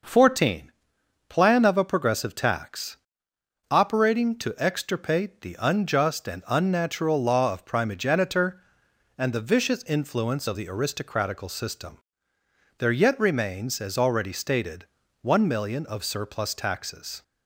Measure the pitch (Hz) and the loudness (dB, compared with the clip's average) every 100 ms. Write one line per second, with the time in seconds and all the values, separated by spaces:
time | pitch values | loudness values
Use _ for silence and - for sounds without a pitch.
0 | - 233 262 254 127 82 - _ _ _ | 4 6 6 6 0 0 -12 _ _ _
1 | _ _ _ - 190 240 220 95 92 185 | _ _ _ 4 6 6 4 4 0 0
2 | 123 107 107 - 123 87 - - - - | 0 0 -4 -2 0 0 -6 -12 -12 -14
3 | _ _ _ _ _ _ _ 151 202 220 | _ _ _ _ _ _ _ 2 2 2
4 | 220 226 233 226 - - 160 - - 180 | 2 2 -2 -2 -6 -2 -2 -2 -6 -6
5 | - 160 202 _ 92 85 117 202 180 139 | -2 -2 -2 _ -14 -2 0 0 2 2
6 | 156 - - 90 - 120 185 180 165 - | 2 -2 -8 -10 -2 0 2 0 -2 -2
7 | 160 151 120 123 127 95 - 117 113 92 | 0 2 2 2 2 -2 -2 -2 -2 -2
8 | 127 165 185 185 180 185 _ _ _ _ | 0 2 2 0 -2 -4 _ _ _ _
9 | _ - 131 113 113 247 240 247 - 151 | _ -4 -2 -2 2 2 2 -4 0 -2
10 | 143 120 113 139 - 101 87 98 143 - | 0 -2 -2 -2 -2 -4 -6 -4 -4 -4
11 | - 113 98 98 92 - 113 - 85 - | -4 -2 -2 -4 -8 -6 -8 -8 -12 -16
12 | _ _ _ _ _ _ _ _ 120 120 | _ _ _ _ _ _ _ _ 0 4
13 | 220 269 208 135 104 92 123 - 101 110 | 2 4 0 0 -2 -4 -6 -6 -4 0
14 | 127 113 98 90 - 131 95 80 - _ | 2 0 -4 -6 -2 -2 -2 -12 -20 _
15 | _ _ 117 180 202 113 104 127 151 107 | _ _ 0 2 2 0 -2 -6 -6 -8
16 | - 104 104 - 104 - 104 92 - - | -6 -6 -6 -6 -6 -4 -4 -4 -8 -12
17 | - - _ _ | -14 -14 _ _